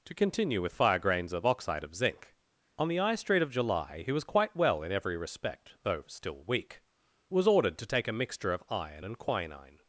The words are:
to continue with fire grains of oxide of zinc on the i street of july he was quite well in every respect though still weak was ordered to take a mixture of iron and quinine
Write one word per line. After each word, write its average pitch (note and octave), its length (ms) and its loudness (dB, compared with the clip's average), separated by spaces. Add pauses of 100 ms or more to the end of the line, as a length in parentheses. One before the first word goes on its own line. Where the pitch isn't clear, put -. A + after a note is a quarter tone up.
to - 100 -14
continue F3+ 480 2
with F2 100 -2
fire G#2 240 4
grains F2+ 360 0
of F2 120 -4
oxide E2 380 0
of D#2+ 120 -14
zinc - 400 -4 (440)
on D#3 80 0
the E3+ 120 -2
i G#3 140 0
street G3 300 2
of C#3+ 80 -2
july E2+ 520 0
he C3 80 -4
was D3+ 120 0
quite G#3+ 320 0
well C#3 260 4
in E2 100 -4
every F#2+ 240 0
respect - 680 -8
though E2 240 -2
still C#2+ 400 -10
weak - 340 -4 (480)
was F#3 180 2
ordered D3+ 300 4
to - 80 -10
take B2 220 -2
a A#2 60 -4
mixture A2+ 380 -2
of F2+ 160 -2
iron D2+ 380 -6
and G#2+ 140 -8
quinine D2 600 -4 (100)